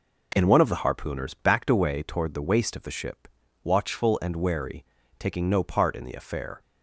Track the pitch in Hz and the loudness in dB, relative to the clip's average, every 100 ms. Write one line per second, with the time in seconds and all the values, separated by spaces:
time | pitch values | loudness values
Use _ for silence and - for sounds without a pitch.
0 | _ _ _ 101 90 135 139 85 - 69 | _ _ _ 2 6 6 6 2 -2 -2
1 | 76 69 65 - 95 110 - 113 82 71 | -6 -6 -6 -2 2 2 2 2 2 0
2 | - 87 80 73 73 113 117 - 73 - | -4 -4 -4 -4 0 0 0 -8 -10 -8
3 | 60 - - _ _ _ 82 95 - - | -10 -12 -20 _ _ _ 0 0 0 0
4 | 117 107 90 82 90 80 67 - _ _ | 0 2 -2 -2 0 -2 -4 -10 _ _
5 | _ _ 98 90 87 98 87 - 87 - | _ _ -6 -2 0 0 0 0 0 -2
6 | 62 - - 78 - - _ _ | -10 -12 -8 -8 -8 -14 _ _